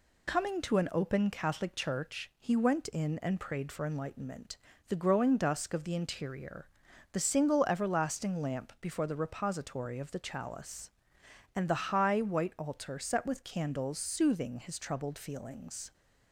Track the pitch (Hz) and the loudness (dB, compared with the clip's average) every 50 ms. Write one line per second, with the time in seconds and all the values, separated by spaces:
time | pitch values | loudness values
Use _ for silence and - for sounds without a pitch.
0 | _ _ _ _ _ - - 349 381 403 392 359 - - 220 190 175 - - 170 | _ _ _ _ _ 0 0 2 2 2 -2 -4 0 4 4 4 4 4 2 0
1 | 190 - - 202 208 202 - - - 156 151 - 190 175 _ - - 147 131 131 | 2 2 2 2 2 2 0 0 -2 -2 0 0 -4 -6 _ -4 -4 -2 -2 -2
2 | 156 - - - - - _ _ - - 233 226 226 240 277 330 - - - 160 | -4 -6 -10 -12 -12 -14 _ _ 0 2 2 4 6 4 4 2 -2 -4 -4 -2
3 | 156 151 156 - - - 190 185 - - 156 139 139 143 - - 151 151 156 139 | 0 0 0 0 0 0 0 0 -2 -4 -4 -4 -4 -6 -4 -4 -4 -2 -2 -4
4 | 139 139 - - 139 127 127 - - - - _ _ - - _ _ - 208 165 | -4 -6 -6 -8 -10 -10 -10 -12 -14 -16 -16 _ _ -20 -20 _ _ -4 -4 2
5 | 170 185 196 208 240 262 269 214 180 147 151 - - - - 160 151 175 170 170 | 4 6 6 6 6 6 6 6 4 2 2 0 -2 -4 -4 -4 -2 -2 -2 -2
6 | 170 - - - 147 131 131 139 135 - - - - - _ _ _ - - - | -2 -4 -4 -6 -6 -8 -8 -10 -12 -12 -12 -14 -16 -18 _ _ _ -20 -20 -20
7 | - _ - 190 - - - 277 294 294 302 294 277 - 175 175 208 196 180 165 | -20 _ -4 0 0 4 6 6 6 8 6 6 6 4 4 2 2 2 4 2
8 | 156 156 - - - 196 185 165 151 135 131 127 120 - - _ - 175 - - | 2 2 0 -2 -2 -2 -2 0 0 0 -2 -4 -6 -10 -16 _ -10 -6 -2 -2
9 | 156 151 151 143 160 160 - - 208 202 185 160 143 - - 135 123 120 123 127 | -2 -2 0 -2 -2 -4 -2 -2 -2 -2 -2 -2 -8 -6 -6 -6 -6 -4 -6 -6
10 | 143 147 - - - - - 139 120 120 - - - - - - - - _ _ | -6 -6 -6 -8 -8 -6 -8 -6 -6 -6 -8 -10 -12 -12 -12 -14 -14 -16 _ _
11 | _ _ _ _ - - - - - _ _ 190 185 165 170 151 - - 196 196 | _ _ _ _ -20 -20 -20 -20 -20 _ _ -2 2 2 2 0 2 2 4 4
12 | 196 196 202 214 226 208 180 160 165 185 - - 156 147 - - - - 180 151 | 4 6 4 4 2 2 2 2 2 0 -4 -6 -8 -8 -6 -8 -8 -8 -8 -8
13 | - - - 233 - 269 262 - _ - - 175 160 147 139 135 131 135 151 - | -4 0 0 0 2 0 -4 -4 _ -6 -4 -2 -2 0 0 -2 -2 -2 -4 -4
14 | - - - - 320 302 233 170 135 117 123 120 - - 160 - - - 151 131 | -6 -6 2 4 4 4 4 2 -2 -4 -6 -8 -10 -10 -10 -10 -4 -4 -4 -2
15 | 147 143 147 - - - 143 - - 127 135 - - - - - - - _ _ | -2 -6 -6 -8 -10 -8 -8 -8 -8 -10 -12 -12 -12 -12 -12 -12 -12 -14 _ _
16 | _ _ _ _ _ _ | _ _ _ _ _ _